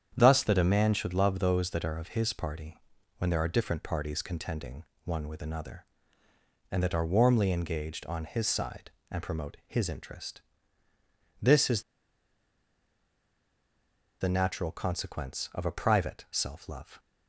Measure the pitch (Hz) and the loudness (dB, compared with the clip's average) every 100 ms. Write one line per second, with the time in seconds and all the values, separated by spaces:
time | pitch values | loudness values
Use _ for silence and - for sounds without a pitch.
0 | _ - 120 135 - 92 87 101 110 104 | _ 6 6 8 4 4 6 6 4 2
1 | 95 90 98 95 92 90 90 85 82 80 | 0 2 2 4 2 2 0 -2 -2 -4
2 | 80 113 113 - 78 78 78 - _ _ | -4 -2 -2 -2 -6 -6 -10 -14 _ _
3 | _ _ 90 82 82 117 - 80 - 78 | _ _ 0 2 2 0 0 -4 -2 -4
4 | 76 73 - 85 - 78 67 67 - _ | -2 -6 -6 -6 -4 -6 -8 -12 -14 _
5 | - 82 76 78 76 80 78 - _ _ | -6 -4 -4 -6 -6 -6 -6 -12 _ _
6 | _ _ _ _ _ _ _ 95 90 82 | _ _ _ _ _ _ _ -2 0 0
7 | 82 98 123 120 98 87 85 80 76 - | 2 4 4 4 2 0 -2 -4 -4 -8
8 | - 82 80 - - - 62 - - _ | -6 -6 -4 -4 -4 -4 -6 -8 -18 _
9 | _ 85 - 80 73 - _ 123 90 76 | _ -8 -4 -4 -6 -10 _ -2 -2 -6
10 | - - - - _ _ _ _ _ _ | -10 -12 -14 -16 _ _ _ _ _ _
11 | _ _ _ _ 107 147 - 117 - _ | _ _ _ _ 6 6 6 -2 -4 _
12 | _ _ _ _ _ _ _ _ _ _ | _ _ _ _ _ _ _ _ _ _
13 | _ _ _ _ _ _ _ _ _ _ | _ _ _ _ _ _ _ _ _ _
14 | _ _ 92 92 92 - 82 - 95 87 | _ _ 0 2 2 0 -6 -2 -2 -2
15 | - - 67 - - - 85 - - 104 | -6 -6 -6 -8 -8 -4 -4 0 2 2
16 | 82 - - - - 73 - 69 - - | 2 -8 -8 -6 -6 -8 -10 -12 -12 -20
17 | _ _ | _ _